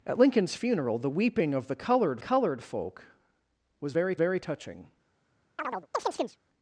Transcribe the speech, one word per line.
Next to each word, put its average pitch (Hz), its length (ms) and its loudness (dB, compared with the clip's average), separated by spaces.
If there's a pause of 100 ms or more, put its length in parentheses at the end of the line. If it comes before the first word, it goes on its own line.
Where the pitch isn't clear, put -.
At 139 120 -4
Lincoln's 240 380 6
funeral, 147 420 0
the 131 140 -2
weeping 185 420 2
of 127 140 -2
the 135 80 -4
coloured 185 480 2
coloured 185 460 0
folk 92 420 -8 (720)
was 143 140 -8
very 175 240 0
very 180 240 0
touching. 92 540 -10 (1700)